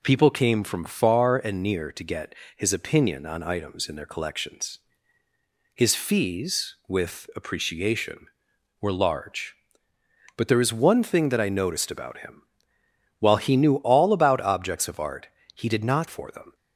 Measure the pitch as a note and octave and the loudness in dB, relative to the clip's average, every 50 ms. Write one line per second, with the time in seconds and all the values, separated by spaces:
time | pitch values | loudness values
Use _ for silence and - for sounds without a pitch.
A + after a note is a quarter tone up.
0 | - - C3+ B2+ D3+ C#3+ - - C3 A#2 A2+ G#2+ G2+ - - F2 D#2+ - - - | 4 2 4 6 6 6 6 4 2 2 2 0 -2 -4 -6 -8 -8 -10 -2 2
1 | - A2+ A2+ A#2+ B2 B2+ B2 C3 - G#2+ G2 F#2 F#2 G#2 G2+ E2+ D#2 C#2+ - - | 4 4 4 4 4 2 0 0 -2 -4 -4 -2 -2 -2 -2 -2 -4 -8 -10 -12
2 | F2 D#2+ E2+ D#2+ D#2 - - - - - _ _ G#2 - G2 E2+ - - D#3 D#3 | -8 -8 -8 -8 -8 -12 -16 -20 -20 -20 _ _ -2 -2 -2 -2 -4 2 2 4
3 | C#3 G2+ D2+ C2+ D2 D#2+ D#2+ E2 D#2+ E2+ F2+ F2 D#2 D2 - D2 - - D2+ D2+ | 4 2 0 -4 -8 -8 -8 -8 -4 -4 -4 -4 -4 -10 -12 -12 -10 -10 -10 -12
4 | D2 - - E2 D#2+ D2+ - - - - - _ - - - _ _ _ _ _ | -12 -10 -8 -6 -6 -6 -6 -8 -10 -10 -12 _ -14 -14 -14 _ _ _ _ _
5 | _ _ _ _ _ _ _ _ _ _ _ _ _ _ _ - B2 A2+ - - | _ _ _ _ _ _ _ _ _ _ _ _ _ _ _ 2 2 2 2 -2
6 | - - G#3 G3+ C#3 F#2 F2 F2+ B2+ F#3 - - - - - _ _ - F#2+ F#2 | -2 -2 0 0 0 -2 -4 -6 -6 -4 -4 -6 -6 -8 -14 _ _ -2 -2 -2
7 | F2 F2 - - - - - F2 - - G2 E2 - - E2+ D#2+ F#2 G#2+ A2+ G#2+ | -2 -2 -6 -14 -18 -14 -14 -14 -8 -8 -6 -6 -6 -6 -6 -4 -2 -2 -2 -2
8 | - - - - - - _ _ _ _ _ _ _ _ _ _ - G#2 F#2 F#2 | -4 -10 -12 -16 -18 -20 _ _ _ _ _ _ _ _ _ _ -4 -4 0 2
9 | G2 F2 D#2 C2+ - - - - - - - _ _ _ _ _ _ _ _ _ | 2 0 0 -2 -8 -10 -12 -12 -12 -12 -16 _ _ _ _ _ _ _ _ _
10 | _ _ _ _ _ - _ - A#2 - B2+ A#2+ B2 A#2 A#2 A2 B2+ F3 A3 B3 | _ _ _ _ _ -20 _ -6 0 2 4 4 4 0 0 4 4 4 4 4
11 | A3 - - F3 D#3 C#3 B2 A2+ G#2+ G2 G2 G2 F#2+ F2+ D#2+ D2+ - - - - | 2 2 0 0 2 2 0 0 0 0 0 0 0 0 -2 -4 -6 -6 -8 -12
12 | B1 B1 - - - - - - _ _ _ _ _ _ _ _ _ _ _ _ | -12 -14 -14 -16 -18 -20 -20 -20 _ _ _ _ _ _ _ _ _ _ _ _
13 | _ _ _ _ A2 G#2 G#2 G#2 - - C3+ C3 D3 D3+ C3+ - - A#2 B2 C#3 | _ _ _ _ 4 4 4 4 4 2 2 4 6 4 4 2 4 4 6 6
14 | E3+ G3+ G#3+ E3+ D#3+ C#3+ C3 B2+ - G2 G2 F2+ F#2 F#2 F2 - - - E2 - | 6 4 4 4 4 4 4 2 0 -2 -2 -2 -2 -6 -6 -4 -6 -8 -6 -6
15 | D#2 C#2+ C2+ C#2 - _ _ _ _ _ _ - - A2+ A2+ G#2 G#2+ A#2+ C3+ D3+ | -6 -6 -8 -10 -14 _ _ _ _ _ _ -8 -4 -2 -2 -2 0 0 -2 -2
16 | E3 - - - - - _ - - - _ _ _ _ _ | -2 -6 -10 -14 -14 -14 _ -18 -20 -20 _ _ _ _ _